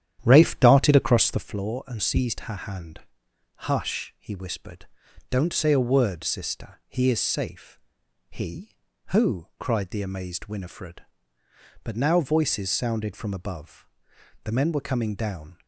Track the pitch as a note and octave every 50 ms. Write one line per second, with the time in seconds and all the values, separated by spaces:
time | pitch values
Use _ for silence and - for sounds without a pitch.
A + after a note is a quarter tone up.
0 | _ _ _ - - A#2 B2 D#3 E3 - - - - A#2+ C3+ C3+ - - C#3 C3+
1 | - - B2 A2+ - - - G#2+ - - - G2+ G2 G#2+ A2+ C3 - - B2 G#2+
2 | - - - C3 B2+ A#2 - - - - G#2+ F#2+ - - G2 F#2 E2+ D#2+ D2+ -
3 | - _ _ _ _ _ _ _ _ _ _ _ - - C#3+ A#2+ - - - -
4 | - - _ _ _ - G2+ F2+ F#2+ F2+ - - _ F2+ F2 - - - - _
5 | _ - _ - - _ - C3 D3 E3+ - - - D3+ D3 C3+ B2 A#2+ C3 C#3
6 | B2 G#2 F2+ E2 - - - G2 F2 - - _ - - - _ _ _ - C3
7 | B2+ C3 A#2+ - - - - D3+ B2+ E2 F2+ - - - - _ _ _ _ _
8 | _ _ _ _ _ _ - - G#2 E2+ F2 E3+ G#3+ _ _ _ _ _ _ _
9 | _ - - G#3 B3 E3+ G#2 F2 E2 _ _ _ - - A#2+ G#2 G2 - - G#2
10 | G2 F#2+ F#2+ F#2+ F#2 F2+ F2 - - - G#2+ G2+ F#2 F2 - - G2 E2+ E2+ -
11 | - _ _ _ _ _ _ _ _ _ _ _ - - _ - _ - G2+ A2
12 | C3+ D3+ E3+ F3+ D3 - D#3 D#3+ D#3 - - - G2 - - - B2+ A#2+ A2+ A2
13 | G#2 G#2+ - - - G#2 G2 F#2 - G2+ F2+ D#2 D2 - - - _ _ _ _
14 | _ _ _ _ - _ _ - _ G#2+ G#2+ B2+ C#3+ E3 D#3 C#3+ - - C#3 A#2+
15 | A2+ G#2+ G#2 - A2+ G#2+ F#2+ E2 D2+ D#2 F2+ _ _